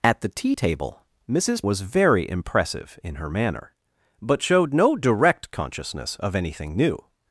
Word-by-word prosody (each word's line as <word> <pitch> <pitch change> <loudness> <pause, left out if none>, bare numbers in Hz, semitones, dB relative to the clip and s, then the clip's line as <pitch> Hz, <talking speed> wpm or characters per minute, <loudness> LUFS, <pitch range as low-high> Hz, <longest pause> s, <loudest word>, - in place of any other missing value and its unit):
At - - +4
the - - -3
tea 270 +1 -1
table 275 - -3 0.3
Missus 240 -1 0
Was 100 -1 -1
very 175 - +3
impressive 90 -2 -3
in 80 -5 -10
her 75 0 -8
manner, 110 +7 -3 0.5
but 140 0 0
showed 180 -5 +3
no 210 - +5
direct 120 - +3
consciousness - - -7
of 100 -1 -5
anything 80 -5 -5
new. - - +2
110 Hz, 155 wpm, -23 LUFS, -, 0.5 s, no